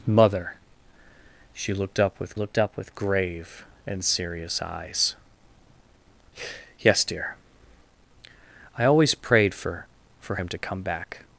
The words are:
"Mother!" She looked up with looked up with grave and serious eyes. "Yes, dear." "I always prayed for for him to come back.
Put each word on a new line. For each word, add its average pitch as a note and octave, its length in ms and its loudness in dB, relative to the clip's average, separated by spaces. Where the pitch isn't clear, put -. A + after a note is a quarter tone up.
"Mother!" G#2+ 480 4
She - 220 -4
looked G2 240 -2
up G2 200 2
with F#2+ 200 -8
looked G#2 220 -2
up G#2 180 0
with - 180 -12
grave F#2 720 -2
and F#2+ 180 -6
serious E2+ 600 -4
eyes. E2 520 -6
"Yes, - 240 4
dear." - 320 -8
"I A#2+ 60 2
always D3+ 280 6
prayed G#2 400 4
for E2+ 340 -8
for - 180 -8
him F2+ 120 -4
to F2+ 120 -10
come F#2+ 240 -6
back. E2+ 420 -8